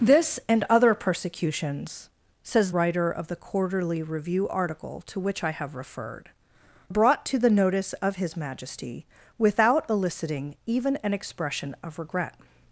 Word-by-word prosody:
This 310 +6 +6
and 225 -2 +4
other 230 -1 +7
persecutions, 170 -6 -4 0.3
says 210 -6 +2
writer 170 -1 +1
of 170 - -6
the 175 - -5
Quarterly 180 -4 -2
Review 160 +5 -2
article 170 -5 -4
to - - -7
which 195 0 -3
I 160 - +1
have 150 -2 -6
referred," 130 0 -11 0.6
brought 220 +9 +4
to 265 - 0
the 245 0 +6
notice 195 -2 +3
of 195 0 -1
his 175 -3 -4
Majesty 130 -4 -8 0.3
without 225 +6 +5
eliciting 160 -8 -2
even 255 +4 0
an 205 - 0
expression 145 -8 -4
of 165 -1 -11
regret." 165 +2 -4
180 Hz, 140 wpm, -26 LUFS, 160-210 Hz, 0.6 s, other